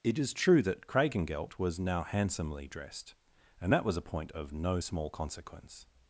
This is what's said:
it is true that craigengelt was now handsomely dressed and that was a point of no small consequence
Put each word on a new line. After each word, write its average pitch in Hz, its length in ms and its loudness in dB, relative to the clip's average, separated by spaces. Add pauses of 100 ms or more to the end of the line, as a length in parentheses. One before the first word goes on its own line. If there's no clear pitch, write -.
it 117 140 2
is 143 160 -2
true 175 300 8
that 92 240 -2
craigengelt 87 720 0
was 87 200 0
now 90 260 0
handsomely 82 640 -2
dressed - 480 -14 (460)
and 92 140 2
that 165 100 4
was 90 140 0
a 85 40 -2
point 78 300 -6
of 73 220 -10
no 87 260 0
small 82 320 -4
consequence - 760 -10 (240)